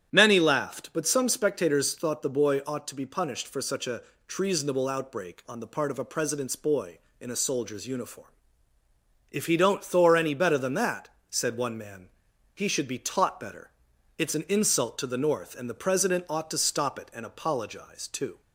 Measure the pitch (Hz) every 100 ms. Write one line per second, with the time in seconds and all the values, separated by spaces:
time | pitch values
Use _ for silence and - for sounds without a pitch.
0 | _ 180 214 190 160 170 185 - - 165
1 | 151 254 254 - 202 196 165 143 135 -
2 | 160 151 143 131 147 139 143 147 - 135
3 | 135 - 165 107 - 139 123 131 - 113
4 | - _ - - 196 175 143 131 131 135
5 | 131 113 92 - - 120 110 - 147 139
6 | 127 165 151 147 131 - 151 143 90 85
7 | _ _ 120 117 - 127 113 104 107 131
8 | 110 - - _ _ _ _ _ _ _
9 | _ _ _ 147 147 165 190 190 - 180
10 | 170 165 160 139 180 143 127 156 226 107
11 | - _ _ - 127 113 120 110 104 98
12 | 90 _ _ _ _ - 202 - 135 127
13 | - - 180 - 104 87 - _ _ _
14 | _ - 160 156 160 202 208 - 117 -
15 | 131 123 151 117 87 - 123 113 185 190
16 | 190 180 180 156 156 160 - - 143 -
17 | - 117 110 - 160 135 104 95 82 -
18 | - - 127 87 _